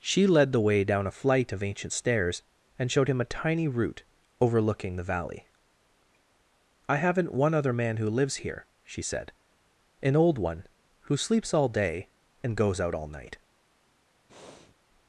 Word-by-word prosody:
She 190 +2 +4
led 150 -8 +6
the 125 - +3
way 105 -2 +4
down 100 0 0
a 95 - -3
flight 130 -3 +1
of 95 - -7
ancient 100 0 -5
stairs 110 -8 0 0.4
and 125 -1 -2
showed 140 -2 +3
him 135 -3 0
a 120 - 0
tiny 160 +3 -1
root 120 -5 -3 0.4
overlooking 110 -5 +1
the 90 - -7
valley. 90 -3 -6 1.4
"I 140 - +3
haven't 180 0 +1
one 145 +5 +3
other 140 -5 +1
man 115 -2 -1
who 110 -1 -1
lives 135 +5 0
here," - - -9 0.2
she - - -11
said. - - -6 0.7
"An 135 +1 +2
old 165 -2 +5
one, 85 0 -4 0.4
who 145 - -1
sleeps 225 +3 0
all 145 -4 +4
day 105 -4 -2 0.3
and 120 -5 -4
goes 100 -3 +1
out 85 -1 -2
all 75 -2 -6
night. 75 -3 -15
120 Hz, 165 wpm, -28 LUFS, 100-145 Hz, 1.4 s, led